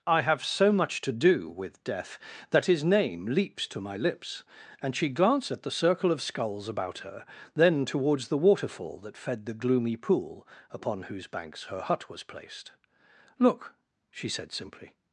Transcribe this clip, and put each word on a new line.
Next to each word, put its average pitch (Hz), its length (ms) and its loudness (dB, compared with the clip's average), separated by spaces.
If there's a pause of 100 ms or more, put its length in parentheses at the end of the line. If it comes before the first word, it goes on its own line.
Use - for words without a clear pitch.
"I 165 140 4
have 151 220 2
so - 280 6
much 190 300 2
to 139 100 -2
do 117 360 4
with 85 360 -10
Death 98 340 -4 (320)
that - 160 4
his 165 180 4
name 143 440 2
leaps 160 400 0
to - 120 -8
my 101 180 -6
lips," - 460 -4 (380)
and 135 140 -2
she 156 140 0
glanced 185 440 2
at 120 100 -8
the - 80 -6
circle 175 400 2
of 151 120 0
skulls 104 460 -4
about 98 320 -6
her, 98 240 -12 (300)
then 151 320 4
towards 139 440 0
the 143 140 0
waterfall 123 580 2
that 104 160 -14
fed 113 280 -6
the 113 80 -8
gloomy 117 420 2
pool 90 520 -2 (240)
upon 98 320 -6
whose 98 240 -10
banks 82 360 -10
her 95 180 -8
hut - 280 -4
was 85 140 -14
placed. - 480 -16 (680)
"Look," - 360 2 (360)
she - 180 -10
said - 240 -8
simply. - 420 -14 (180)